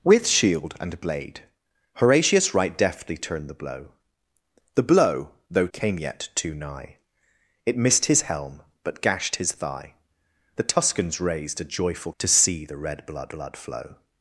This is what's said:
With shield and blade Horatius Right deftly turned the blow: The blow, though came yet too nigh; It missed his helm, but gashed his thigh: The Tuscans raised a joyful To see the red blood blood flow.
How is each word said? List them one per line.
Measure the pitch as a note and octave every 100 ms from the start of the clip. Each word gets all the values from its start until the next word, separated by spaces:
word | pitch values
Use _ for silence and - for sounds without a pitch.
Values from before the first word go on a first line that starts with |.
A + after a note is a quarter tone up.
With | E3+ A3+ A#3
shield | - G#2 D#2+ D#2+ -
and | F2 E2
blade | E2 D2 C#2 - _ _ _ _ _ -
Horatius | B2 C#3+ D#3 G3 -
Right | F#2+ F#2
deftly | E2+ G2 - - E2
turned | - E2 D2
the | C#2+
blow: | C#2+ C2 D2+ _ _ _ _ _ _ _ _
The | -
blow, | B2 F#3 A#2 C2+ D2 _ _
though | F#2 F2+
came | - G#2+ F2+
yet | D2+ - -
too | - E2+
nigh; | D2+ D2 C#2 - _ _ _ _ _ _ _ -
It | B2
missed | B2 -
his | - D3 -
helm, | D2+ C#2 D2 _ _
but | - -
gashed | A2 F#2+ -
his | - F2+
thigh: | - D2 C2+ - _ _ _ _ _ _
The | -
Tuscans | - - - - E2+ -
raised | F2+ D#2+ D2+ -
a | E2
joyful | - F2+ D#2 E2+ -
To | F#2
see | - - E2 D2+
the | C#2+
red | D2+ D2 -
blood | D2 C2
blood | D#2 C#2 -
flow. | - A#1+ - - _ _